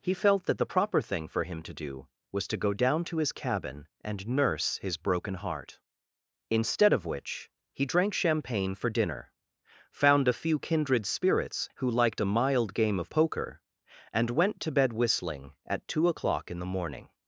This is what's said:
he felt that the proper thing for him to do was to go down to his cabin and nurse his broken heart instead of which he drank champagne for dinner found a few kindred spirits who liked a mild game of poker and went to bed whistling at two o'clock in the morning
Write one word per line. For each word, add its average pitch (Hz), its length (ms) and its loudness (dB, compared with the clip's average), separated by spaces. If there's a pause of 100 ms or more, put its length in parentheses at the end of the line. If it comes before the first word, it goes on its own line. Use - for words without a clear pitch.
he 185 140 0
felt 202 300 2
that 120 120 2
the 120 140 -2
proper 185 320 2
thing 82 260 -4
for 85 160 -2
him 82 200 -4
to 85 120 -10
do 69 320 -8 (240)
was 98 160 -2
to 104 100 -4
go 104 160 0
down 127 320 0
to 170 120 -6
his 151 160 -2
cabin 78 560 -4 (120)
and 104 280 -6
nurse 123 500 0
his 92 180 -4
broken 95 380 -2
heart 87 460 -8 (680)
instead 113 440 4
of 95 120 0
which - 460 -6 (220)
he 135 120 -2
drank 180 300 0
champagne 117 600 0
for 123 120 -2
dinner 92 440 -2 (580)
found 143 380 4
a 120 100 0
few 160 220 0
kindred 131 440 0
spirits - 640 -2 (100)
who 127 120 0
liked 117 300 2
a 98 120 2
mild 120 420 2
game 107 260 2
of - 120 -6
poker 117 540 -2 (500)
and 117 180 2
went 165 280 2
to 156 140 -4
bed 131 200 4
whistling 82 600 -2 (100)
at - 220 -4
two 165 220 0
o'clock 92 420 -2
in 87 80 -4
the 90 140 -4
morning 80 380 -4 (180)